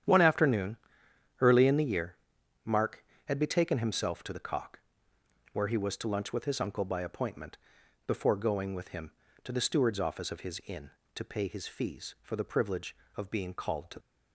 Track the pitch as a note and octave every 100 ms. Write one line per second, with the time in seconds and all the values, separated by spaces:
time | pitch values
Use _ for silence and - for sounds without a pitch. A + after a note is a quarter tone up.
0 | - F3+ E3 - D3+ A2 F#2+ A2+ _ _
1 | _ _ _ _ B2+ B2 C3+ C#3+ D3 F#2
2 | E2+ - _ _ _ _ A2 A2 A2 -
3 | _ _ - C#3 D3 - E3+ C3+ A2+ -
4 | F2+ E2+ - E2+ - D2+ - - _ _
5 | _ _ _ _ _ - G#2 A2+ G2+ -
6 | A2+ G2+ G2+ B2 - C3+ G2+ G2+ F#2+ F2+
7 | F2 - A#2+ - D#2 - _ _ _ _
8 | - - B2+ G2+ A2 G2+ G2 F#2+ - E2+
9 | D#2 _ _ _ - B2 - D#3+ A#2+ G2
10 | E2 - F2 E2+ F#2 E2+ - F2 D2 _
11 | _ - F#2 G#2+ G2 G2+ - - A2+ C2
12 | - - - G#2 G2+ C#3 G#2 F2+ - -
13 | _ - G2 G#2+ F2+ F2+ - D#2 - -
14 | _ _ _